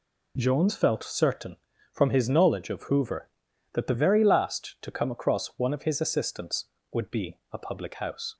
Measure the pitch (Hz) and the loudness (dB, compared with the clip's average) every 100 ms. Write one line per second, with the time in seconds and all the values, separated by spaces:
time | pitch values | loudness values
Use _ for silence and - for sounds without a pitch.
0 | _ _ _ 135 120 131 190 - 143 113 | _ _ _ -2 2 4 2 4 2 2
1 | - - 147 - 92 - _ _ _ - | -4 0 2 0 -10 -14 _ _ _ 0
2 | 139 131 117 143 180 98 - 95 - 143 | 2 4 4 4 4 2 -4 -8 0 0
3 | 127 82 - _ _ _ _ - - 117 | 0 -6 -8 _ _ _ _ -6 -2 2
4 | 156 214 214 170 98 - - - - - | 4 4 6 4 2 -6 -12 -12 -12 -4
5 | 131 120 - 104 - - 123 143 - 147 | -4 0 0 0 -4 -4 -2 -2 -4 -4
6 | 151 151 - - 85 - - _ _ 120 | -2 -2 -4 -8 -6 -8 -8 _ _ -6
7 | 110 113 90 - _ - - 98 - - | -2 -4 -4 -10 _ -12 -8 -8 -8 -6
8 | 90 - - | -8 -6 -12